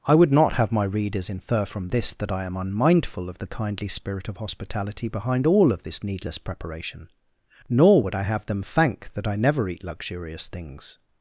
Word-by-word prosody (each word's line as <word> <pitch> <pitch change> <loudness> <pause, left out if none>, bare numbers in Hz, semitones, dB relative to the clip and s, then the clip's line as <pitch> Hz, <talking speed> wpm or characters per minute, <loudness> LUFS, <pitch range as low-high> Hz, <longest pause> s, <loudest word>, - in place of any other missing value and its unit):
I 150 - +6
would 170 -2 +7
not 155 +3 +6
have 115 -2 +1
my 110 -2 +2
readers 100 -1 -2
infer 105 +3 -2
from 95 -3 -7
this 120 +2 +1
that 105 -1 -6
I 95 0 -3
am 90 0 -6
unmindful 100 - +1
of 90 - -12
the - - -8
kindly 105 -2 -5
spirit 95 0 -2
of 105 -4 -8
hospitality 105 +1 -5
behind 125 +5 -2
all 180 - +6
of - - -5
this - - -2
needless 100 -3 -4
preparation; 80 +1 -10 0.6
nor 170 +7 +7
would 95 -9 -1
I 95 - -2
have 105 +2 -3
them 100 -3 -3
thank 160 +6 0
that 105 +2 -6
I 105 - -1
never 130 -1 +2
eat 90 -2 -8
luxurious 80 -2 -6
things. 80 -7 -11
105 Hz, 200 wpm, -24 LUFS, 95-120 Hz, 0.6 s, would